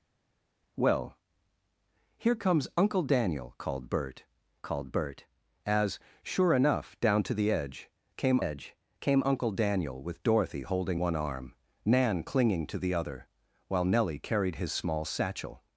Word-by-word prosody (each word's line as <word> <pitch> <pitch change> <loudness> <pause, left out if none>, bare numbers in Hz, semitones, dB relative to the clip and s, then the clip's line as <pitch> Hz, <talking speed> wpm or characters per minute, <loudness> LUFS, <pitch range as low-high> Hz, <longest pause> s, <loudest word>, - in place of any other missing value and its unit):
"Well, - - +1 1.0
here 240 +1 +3
comes 180 - +2
Uncle 190 0 +4
Daniel!" 90 - 0
called 65 -2 -5
Bert 65 -2 -4 0.4
called 70 -3 -5
Bert, 70 - -3 0.4
as, 105 -1 +1 0.2
sure 180 -3 +3
enough, 135 +3 +2
down 105 -2 +4
to - - -2
the 105 0 +2
edge 70 -9 -3 0.3
came 130 -1 +3
edge 75 - -5 0.2
came 140 -1 +3
Uncle 130 -4 +1
Daniel 95 - -1
with 85 +3 -8
Dorothy 110 -4 +2
holding 90 -2 -1
one 85 -1 0
arm, 65 -4 -4 0.3
Nan 110 -7 +3
clinging 110 - +1
to - - -4
the 90 -1 -1
other, 75 -7 -4 0.4
while 90 -2 0
Nellie 90 -6 +2
carried 95 -6 -1
his - - -3
small 80 -1 -1
satchel. - - -4
95 Hz, 140 wpm, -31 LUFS, 75-125 Hz, 1.0 s, Uncle